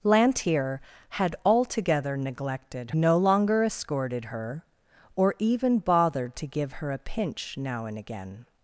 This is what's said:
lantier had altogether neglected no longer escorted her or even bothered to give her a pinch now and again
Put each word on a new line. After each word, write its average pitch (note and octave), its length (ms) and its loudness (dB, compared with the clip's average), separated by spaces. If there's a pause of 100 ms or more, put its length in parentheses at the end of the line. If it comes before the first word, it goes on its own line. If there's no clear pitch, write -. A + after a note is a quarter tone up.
lantier F3 760 2 (280)
had F3+ 260 -2 (100)
altogether F3 720 2
neglected C3 760 -6
no E3 240 4
longer G3+ 460 2
escorted C3 640 -4
her A#2 380 -8 (520)
or F#3+ 240 4
even A#3+ 400 2
bothered E3 560 2
to D#3 100 -6
give C#3+ 280 -4
her D3 180 -6
a C3+ 80 -6
pinch - 580 -4
now B2 280 -6
and G#2+ 120 -8
again G#2 480 -12 (180)